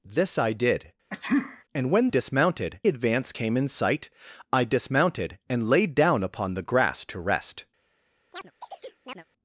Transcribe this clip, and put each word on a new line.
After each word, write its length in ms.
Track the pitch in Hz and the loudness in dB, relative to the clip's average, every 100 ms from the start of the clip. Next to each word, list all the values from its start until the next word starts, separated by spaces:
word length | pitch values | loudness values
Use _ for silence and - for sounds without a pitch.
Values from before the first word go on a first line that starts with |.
This 340 | 95 113 185 - | -2 -2 0 0
I 160 | 117 | 0
did, 400 | 107 120 87 - _ _ - - 269 - - _ | 2 2 2 -4 _ _ -14 -2 -2 -2 -16 _
and 160 | 147 127 | -4 0
when 180 | 190 254 | 2 2
dismounted 760 | 131 - 127 170 170 85 - 214 | 0 0 2 2 0 -6 0 -2
advance 460 | 131 117 120 127 | 2 0 0 -2
came 260 | - 110 120 | -4 0 0
in 120 | 139 | 0
sight 420 | - 98 151 - _ - - - | 0 0 0 -4 _ -20 -20 -2
I 120 | 127 | 0
dismounted 720 | 123 127 - 135 175 - 85 - _ | 2 0 2 2 2 0 -8 -8 _
and 200 | 123 110 | -2 2
laid 260 | 147 208 | 2 4
down 280 | 135 160 131 | 2 2 2
upon 320 | 95 - 98 | -2 -4 -4
the 80 | 92 | -4
grass 420 | 90 123 104 - - | 0 2 2 -2 -10
to 140 | 95 | -8
rest. 460 | 87 85 - - - _ _ _ _ _ _ 349 254 _ - - - _ 262 202 160 _ | -2 -2 -2 -12 -16 _ _ _ _ _ _ -18 -18 _ -20 -18 -20 _ -20 -18 -20 _